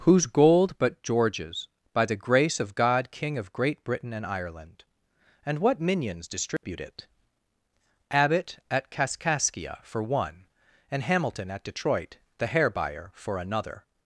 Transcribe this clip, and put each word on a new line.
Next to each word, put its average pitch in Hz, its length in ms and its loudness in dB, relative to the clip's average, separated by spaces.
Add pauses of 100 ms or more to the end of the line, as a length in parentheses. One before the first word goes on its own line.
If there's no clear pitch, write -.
"Whose 175 200 8
gold 170 540 6
but - 240 0
George's, 110 640 -2 (260)
by 113 140 2
the 110 80 -2
grace 131 440 2
of 101 140 -4
God 123 380 2
King 151 260 -6
of 107 160 -10
Great 143 300 -2
Britain 120 300 -6
and 107 120 -8
Ireland? 85 580 -10 (640)
And 147 140 -4
what 226 200 2
minions 147 480 -2
distribute - 540 -6
it? - 240 -14 (1040)
Abbott 147 480 2 (140)
at 135 180 -2
Kaskaskia, - 920 -4
for - 180 -6
one, 101 460 -4 (420)
and 139 140 -6
Hamilton 131 480 -2
at 98 120 -10
Detroit, 104 540 -4 (220)
the 117 80 -2
Hair 147 240 2
Buyer, 78 420 -6
for 101 240 -6
another!" 98 480 -6 (200)